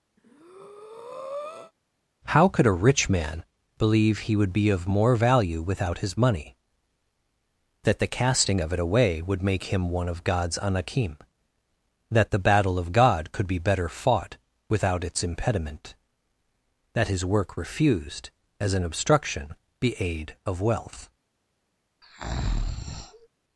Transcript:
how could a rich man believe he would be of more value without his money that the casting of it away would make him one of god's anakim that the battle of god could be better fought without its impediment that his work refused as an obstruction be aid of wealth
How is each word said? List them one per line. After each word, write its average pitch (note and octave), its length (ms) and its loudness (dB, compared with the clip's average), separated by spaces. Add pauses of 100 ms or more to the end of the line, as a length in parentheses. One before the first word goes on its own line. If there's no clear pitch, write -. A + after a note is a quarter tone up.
(2250)
how D#3 220 4
could D#3+ 180 0
a G#2+ 60 4
rich G2+ 380 2
man E2 340 -2 (340)
believe A2 420 2
he - 160 -2
would G2+ 180 2
be G#2 160 2
of F2+ 180 0
more G#2 280 4
value A2 460 2
without F2+ 380 -4
his G2 180 -6
money G#2+ 380 0 (1300)
that G#2+ 160 2
the G2+ 80 0
casting B2 540 0
of D#2+ 100 -2
it F2 80 -2
away F2 420 2
would F2+ 220 -2
make F#2+ 220 0
him F#2 240 0
one F2 180 -2
of F2 160 -6
god's F2 340 -2
anakim F#2+ 600 -2 (920)
that G#2+ 220 2
the G#2 80 0
battle G2 400 4
of F2 120 -6
god G2 400 4
could G#2 160 -4
be F2+ 120 -2
better F#2 300 0
fought - 480 -2 (320)
without F#2 340 0
its - 200 -6
impediment E2 720 -4 (1000)
that A2 140 0
his F#2+ 180 -2
work G2 320 0
refused F2 720 -2 (300)
as G2+ 140 0
an F#2 100 2
obstruction E2 720 -2 (240)
be A#2+ 220 0
aid D#2+ 340 -4 (100)
of F2+ 160 -4
wealth - 480 -4 (2500)